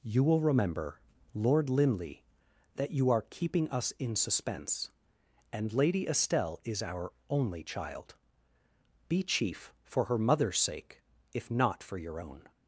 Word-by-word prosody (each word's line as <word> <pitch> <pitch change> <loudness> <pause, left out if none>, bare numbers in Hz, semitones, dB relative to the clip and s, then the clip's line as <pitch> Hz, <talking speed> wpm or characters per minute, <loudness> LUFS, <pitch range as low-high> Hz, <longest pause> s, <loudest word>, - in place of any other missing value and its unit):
"You 125 +2 +3
will 160 +2 +5
remember, 130 - +1 0.3
Lord 130 +7 +3
Linleigh, 125 - +1 0.5
that 140 +1 -3
you 135 -3 +3
are 115 -4 +3
keeping 170 -2 -1
us 125 -3 -1
in 120 -5 -3
suspense, - - 0 0.6
and 110 -1 -4
Lady 170 +9 +2
Estelle 155 - +2
is 110 -3 -3
our 90 +1 -6 0.2
only 120 - -1
child. - - -8 0.9
Be 175 +4 +1
chief, 185 - -1
for - - -1
her 120 - 0
mother's 110 0 +3
sake, - - 0 0.3
if - - -6
not 120 -1 +1
for 95 - -9
your 80 -1 -8
own." 80 -5 -13
125 Hz, 140 wpm, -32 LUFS, 105-145 Hz, 0.9 s, will